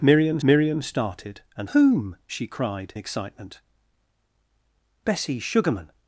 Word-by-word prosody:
Miriam 155 +3 +6
miriam 150 +3 +5
started 105 -7 -6
and - - -9
whom?" 255 - +3
she 120 - -6
cried, 100 -6 -6
excitement. 105 - -9 1.4
"Bessie 130 -4 -2
Sugarman." 100 - -1
130 Hz, 100 wpm, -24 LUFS, 100-155 Hz, 1.4 s, Miriam